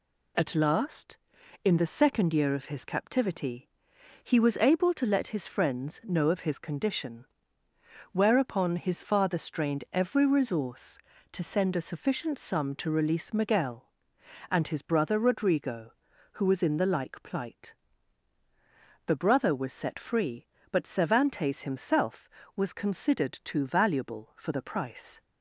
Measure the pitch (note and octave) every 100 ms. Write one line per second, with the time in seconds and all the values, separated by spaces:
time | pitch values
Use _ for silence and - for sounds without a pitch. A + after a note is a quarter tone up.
0 | _ _ _ - E3 D#3+ D3+ E3 C#4+ -
1 | - - _ _ - - G3 E3+ E3 -
2 | D4 - E3+ D#3 C#3+ C#3 - C#3+ - D3+
3 | - B3+ G#3+ E3 C3+ A#2+ _ _ _ _
4 | - - - A#3+ A#3 - B3 D#4+ F4 E4+
5 | A3 G3+ - G#3 - - D#3 B2 C#3+ -
6 | A3+ E3+ D3 F3+ D#3+ C#3+ - D3 G#3+ -
7 | B2 A#2 B2 _ _ _ _ _ _ -
8 | - F3+ G#3 B3 C4 G3 F3+ F3 F3+ F3+
9 | - G3+ F#3+ F#3 - - D3 C#3+ - F#3
10 | F3+ C#4 C#4+ C#4 B3+ E3+ C3 B2+ - -
11 | _ - _ - E3+ G#3 F#3+ F3+ - E3
12 | C4+ C4 D#4+ C#4+ - F3 C#3 C#3 D#3+ D#3
13 | D#3 E3 - G#3+ G#3+ G#3 C3+ A#2 _ _
14 | _ _ - - - F3 D#3 D3+ - E3
15 | D#3 G#3+ A#3+ A#3+ G3+ D#3 C#3+ A#2 A2+ _
16 | _ _ _ - F#3+ F#3+ E3 D3+ F#3+ D#3
17 | - - - D3+ A#2+ _ - _ _ _
18 | _ _ _ _ _ _ _ _ - _
19 | - D3+ F#3 B3+ G3+ C3 C3 - C#3+ -
20 | - A#3 E3 A#2 _ _ _ F#3 - -
21 | D#3+ A3+ C#4+ - C#3+ C#3 D3 C3 - C#4+
22 | A2+ - - - - - G3 - G3+ G3
23 | - C#4 C3+ - - D3+ C3+ F3 G#3+ C#3+
24 | - A2 A2 - - B2+ - G#3 B2+ -
25 | - - _ _